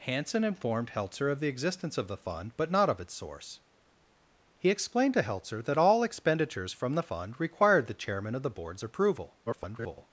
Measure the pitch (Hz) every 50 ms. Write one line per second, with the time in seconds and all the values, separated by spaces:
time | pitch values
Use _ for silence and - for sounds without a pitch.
0 | - - 127 139 160 - - 226 220 214 196 - - 120 110 113 117 - - 110
1 | 101 95 - - 139 143 143 139 151 147 131 123 139 180 180 - - 151 - -
2 | 120 92 101 - - 95 85 80 90 117 - - 160 165 180 196 208 165 113 90
3 | 90 - - - - 76 73 73 - - - - _ _ _ _ _ _ _ _
4 | _ _ _ _ _ _ _ _ _ _ _ _ - 180 202 - - - - 240
5 | 262 277 254 208 123 107 104 95 - - 113 107 117 - 143 156 170 190 214 233
6 | 240 220 - - _ 160 156 160 156 143 - 101 92 92 - - 123 123 147 170
7 | 160 - 92 85 87 101 120 127 165 160 - - 208 208 202 165 120 - 104 -
8 | - - 101 98 101 107 120 135 135 139 107 - 82 82 90 98 - 110 - -
9 | 196 208 190 - 85 - _ _ _ 117 110 _ - 92 110 113 113 90 - -
10 | - _